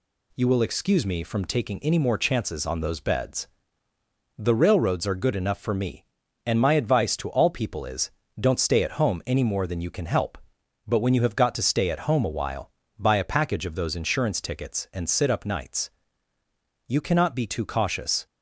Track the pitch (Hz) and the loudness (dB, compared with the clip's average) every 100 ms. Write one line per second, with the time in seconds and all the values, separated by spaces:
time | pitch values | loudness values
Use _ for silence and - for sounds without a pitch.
0 | _ _ _ - 123 123 110 - - 196 | _ _ _ 0 2 4 2 -2 2 2
1 | 101 87 82 107 90 - - 98 - 170 | 2 -2 -2 -4 -2 -4 -4 -4 0 2
2 | 131 107 - 127 104 78 78 82 80 80 | 2 0 0 0 -2 -4 -2 -2 -2 -2
3 | - 69 55 - - _ _ _ _ _ | -2 -2 -2 -10 -12 _ _ _ _ _
4 | _ _ _ - 113 113 175 208 107 92 | _ _ _ -2 0 4 4 4 2 0
5 | 101 92 127 98 95 101 - 98 98 - | -2 0 -2 0 -2 -2 -2 -2 -2 -6
6 | _ _ _ _ - 113 131 156 107 123 | _ _ _ _ 0 2 4 2 4 2
7 | 107 - - 123 170 170 110 78 65 64 | 2 -4 -2 2 2 0 -6 -6 -8 -6
8 | - _ _ - 123 127 - 120 85 - | -8 _ _ 0 0 2 2 2 2 0
9 | 147 87 - 131 120 98 92 87 87 - | 0 0 0 0 2 0 -2 -2 -4 -6
10 | 82 147 - - - _ _ _ - 117 | -2 -2 -2 -8 -20 _ _ _ 0 2
11 | 123 127 117 104 123 - - - 90 73 | 4 4 2 2 2 2 -2 0 0 0
12 | - 151 92 76 69 67 - _ _ - | 0 0 0 -2 -4 -6 -12 _ _ -2
13 | 104 107 92 147 156 92 85 82 82 82 | 2 2 2 -2 0 -2 -4 -4 -4 -4
14 | 80 - 117 - - 73 71 - - - | -2 0 0 -2 -6 -8 -8 -10 -8 -6
15 | 85 - 139 107 101 90 - - - _ | -4 0 0 0 -2 -6 -6 -8 -8 _
16 | _ _ _ _ _ _ _ _ - 131 | _ _ _ _ _ _ _ _ -4 -4
17 | - 175 175 123 113 - 101 113 98 - | 2 2 2 -2 -4 -4 -2 -2 -2 -2
18 | 64 - - _ | -4 -6 -6 _